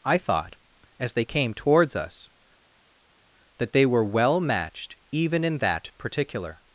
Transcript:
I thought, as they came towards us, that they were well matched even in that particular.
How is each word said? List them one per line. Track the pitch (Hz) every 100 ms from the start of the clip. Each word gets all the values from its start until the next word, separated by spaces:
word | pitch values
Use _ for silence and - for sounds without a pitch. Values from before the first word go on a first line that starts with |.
I | 131 180
thought, | - 82 87 - _ _ _ -
as | 123
they | -
came | 117 151 123
towards | 107 - 156 160
us, | - 78 - - _ _ _ _ _ _ _ _ _ _ _ _ -
that | 120
they | 135
were | 135 120
well | 104 107 123 175
matched | 160 104 80 - - - _
even | 151 165 165
in | 165 151
that | 101 82 - -
particular. | 113 - 139 117 85 - _